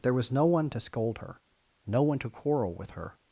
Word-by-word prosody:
There 125 - +2
was 125 -1 0
no 140 +4 +4
one 165 -3 +3
to 120 - -5
scold 115 -1 -2
her, - - -15 0.4
no 120 +6 +2
one 145 -1 +3
to 120 - -6
quarrel 140 -7 -1
with - - -13
her. - - -12
125 Hz, 235 wpm, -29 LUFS, 115-145 Hz, 0.4 s, no